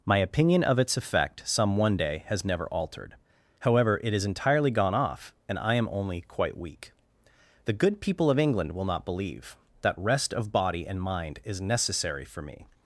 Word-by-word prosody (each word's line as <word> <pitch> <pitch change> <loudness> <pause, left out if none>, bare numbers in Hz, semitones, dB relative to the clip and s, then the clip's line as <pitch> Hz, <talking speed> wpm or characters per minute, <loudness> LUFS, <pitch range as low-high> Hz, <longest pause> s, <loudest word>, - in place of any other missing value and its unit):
My 100 - +5
opinion 155 - +4
of 130 -1 +3
its 130 -1 +3
effect, - - -1
some 100 -3 +2
one 105 -1 +3
day, 80 -4 -2
has 105 -4 -2
never 90 -4 -2
altered. - - -7 0.4
However, 120 -3 +4
it 110 -2 -1
is 100 -1 +1
entirely 135 - +2
gone 100 -5 +2
off, - - -2
and - - -4
I 110 +2 +1
am 115 -2 +2
only 95 -3 -4
quite - - -4
weak. - - -13 0.7
The 115 - 0
good 200 - +2
people 170 -7 +2
of 140 - +2
England 125 - +2
will 95 +2 -5
not 90 -2 -3
believe, 95 -1 -7 0.3
that - - +2
rest 135 +10 +1
of 110 -3 -4
body 90 -4 0
and 95 -1 -6
mind 90 -5 -5
is 100 -3 -7
necessary 115 +5 0
for - - -12
me! 75 -2 -15
100 Hz, 190 wpm, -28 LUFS, 95-120 Hz, 0.7 s, My